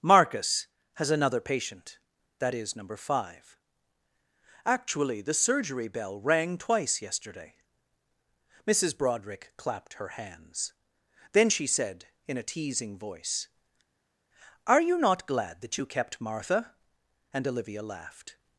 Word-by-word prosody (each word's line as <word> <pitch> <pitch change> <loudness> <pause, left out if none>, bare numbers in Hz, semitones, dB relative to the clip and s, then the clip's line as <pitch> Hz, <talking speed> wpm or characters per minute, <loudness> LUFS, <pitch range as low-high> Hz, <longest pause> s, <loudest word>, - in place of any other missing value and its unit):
Marcus 195 - +7 0.3
has 155 -2 0
another 140 -4 +3
patient, 120 - -5 0.4
that 125 -1 0
is 110 -5 -4
number 110 0 -11
five. - - -4 1.1
Actually 145 - 0
the 155 +8 -2
surgery 160 - +3
bell 100 -2 -7
rang 160 - +3
twice 230 +4 +1
yesterday." - - -6 1.1
Missus 200 -7 +4
Broderick 105 -5 -3
clapped - - -6
her - - -9
hands. - - -7 0.6
Then 220 +2 +8
she 155 -8 +3
said, 90 -7 +1 0.2
in 135 - -3
a 120 - -5
teasing 125 -8 -4
voice, 105 +2 -4 1.2
"Are 260 +7 +8
you 350 +1 +3
not 185 - +3
glad 95 - -3
that - - -4
you - - -3
kept - - -4
Martha?" 110 -2 -2 0.6
and 135 0 -2
Olivia 115 -5 -4
laughed. 105 -2 -12
135 Hz, 125 wpm, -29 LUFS, -, 1.2 s, Then